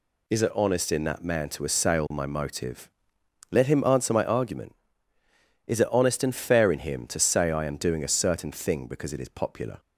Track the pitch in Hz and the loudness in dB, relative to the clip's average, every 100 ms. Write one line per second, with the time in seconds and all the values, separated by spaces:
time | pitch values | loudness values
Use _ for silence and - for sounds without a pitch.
0 | _ _ _ 113 110 - 101 87 - 78 | _ _ _ 0 0 2 0 0 0 0
1 | 78 - 87 82 71 - 71 - 95 82 | 0 -4 -4 -4 -4 -6 -2 0 2 0
2 | 76 73 69 71 71 - 62 62 - _ | 0 -4 -4 -4 -6 -6 -8 -10 -18 _
3 | _ _ _ _ - 98 131 147 127 131 | _ _ _ _ 0 2 4 2 4 2
4 | - 113 - 120 127 67 50 _ _ _ | 2 0 2 -2 -2 -8 -10 _ _ _
5 | _ _ _ _ _ _ - 110 127 117 | _ _ _ _ _ _ -6 0 4 4
6 | 127 123 131 120 - 120 104 73 69 65 | 4 2 -2 -2 4 6 6 2 -4 -8
7 | 60 - - 98 85 78 76 73 90 80 | -8 -2 2 2 2 0 -2 -2 0 0
8 | 69 - 95 82 76 - - 78 64 67 | -2 0 0 0 -4 -6 -4 -4 -4 -10
9 | 76 67 64 - - - 57 50 _ | -8 -8 -10 -6 -8 -6 -10 -10 _